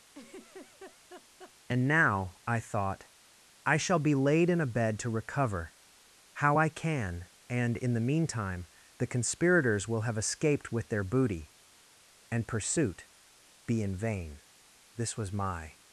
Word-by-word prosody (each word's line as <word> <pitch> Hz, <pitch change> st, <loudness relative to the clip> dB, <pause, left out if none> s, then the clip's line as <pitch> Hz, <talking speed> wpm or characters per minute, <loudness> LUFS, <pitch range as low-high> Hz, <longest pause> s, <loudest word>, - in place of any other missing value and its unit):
And 125 Hz, +2 st, +2 dB
now, 100 Hz, -, +4 dB
I 120 Hz, -1 st, 0 dB
thought, 100 Hz, -4 st, -4 dB, 0.6 s
I 150 Hz, +3 st, +5 dB
shall 175 Hz, +3 st, +3 dB
be 150 Hz, -1 st, +3 dB
laid 150 Hz, +6 st, +4 dB
in 175 Hz, -2 st, +3 dB
a 155 Hz, -, +1 dB
bed 110 Hz, -3 st, 0 dB
to 120 Hz, -, -3 dB
recover 110 Hz, -, -3 dB, 0.6 s
how 145 Hz, +1 st, +4 dB
I 155 Hz, 0 st, +6 dB
can, 120 Hz, -, -4 dB, 0.2 s
and, 120 Hz, -1 st, 0 dB
in 125 Hz, -2 st, -1 dB
the 115 Hz, -, 0 dB
meantime, 115 Hz, -, -1 dB, 0.3 s
the 125 Hz, -, -1 dB
conspirators 125 Hz, -, +3 dB
will 115 Hz, -1 st, -1 dB
have 115 Hz, -1 st, -3 dB
escaped 140 Hz, +7 st, 0 dB
with 115 Hz, -1 st, -3 dB
their 105 Hz, -3 st, -1 dB
booty, 95 Hz, -, -1 dB, 0.8 s
and 115 Hz, -2 st, -2 dB
pursuit 110 Hz, -5 st, -1 dB, 0.6 s
be 115 Hz, -2 st, 0 dB
in 100 Hz, -2 st, -3 dB
vain. 90 Hz, -8 st, -5 dB, 0.6 s
This 115 Hz, -1 st, -3 dB
was 105 Hz, -5 st, -6 dB
my 95 Hz, -6 st, -5 dB
115 Hz, 135 wpm, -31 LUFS, 100-140 Hz, 0.8 s, I